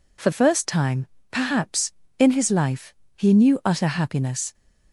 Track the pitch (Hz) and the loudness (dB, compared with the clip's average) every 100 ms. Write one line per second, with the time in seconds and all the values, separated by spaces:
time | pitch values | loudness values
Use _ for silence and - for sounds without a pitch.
0 | _ _ 190 - 262 339 - 170 135 131 | _ _ -4 2 0 2 -4 -2 -2 -4
1 | 131 - _ 247 254 269 165 - - _ | -8 -16 _ -6 -4 -4 -4 -8 -8 _
2 | _ _ 262 262 - 190 143 131 - _ | _ _ 2 2 0 0 0 -4 -12 _
3 | _ _ 202 202 247 277 - 175 165 165 | _ _ 4 6 4 2 -2 -2 -2 -2
4 | 156 143 131 127 - _ _ _ _ | -4 -2 -4 -6 -10 _ _ _ _